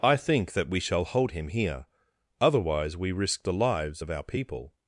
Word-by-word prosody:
I 145 - +7
think 140 - +1
that - - 0
we 95 0 +1
shall 85 0 +1
hold 125 +5 +1
him 80 -3 -7
here. 85 - -2 0.5
Otherwise 75 0 +3
we 95 +1 -2
risk 100 +1 -1
the 95 - -1
lives 80 -9 0
of 80 - -9
our 75 -3 -4
people." 125 +1 -6
90 Hz, 195 wpm, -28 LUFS, 80-120 Hz, 0.5 s, I